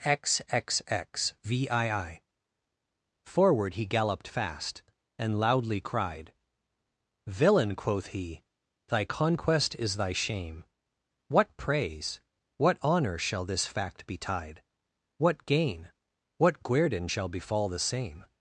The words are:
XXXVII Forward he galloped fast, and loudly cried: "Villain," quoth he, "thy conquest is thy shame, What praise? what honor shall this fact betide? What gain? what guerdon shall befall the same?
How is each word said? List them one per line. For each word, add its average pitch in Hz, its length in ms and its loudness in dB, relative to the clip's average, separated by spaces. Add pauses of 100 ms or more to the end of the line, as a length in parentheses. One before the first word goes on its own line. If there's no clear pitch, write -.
XXXVII 117 2250 -2 (1000)
Forward 123 520 4
he 110 100 -2
galloped 107 420 0
fast, - 560 -6 (360)
and 110 200 0
loudly 110 440 2
cried: 82 500 -4 (960)
"Villain," 110 500 4
quoth 101 320 -2
he, 87 340 -8 (460)
"thy 107 160 0
conquest 160 720 0
is 101 220 -4
thy 95 160 -2
shame, 82 500 -6 (640)
What 190 300 2
praise? 87 640 -4 (340)
what 131 260 2
honor 139 360 2
shall 92 260 -2
this 92 220 -2
fact - 400 -6
betide? 82 560 -6 (560)
What 160 280 2
gain? 123 460 0 (460)
what 165 260 4
guerdon 123 460 2
shall 95 220 -2
befall 101 380 -2
the 90 120 -4
same? 92 480 -6 (140)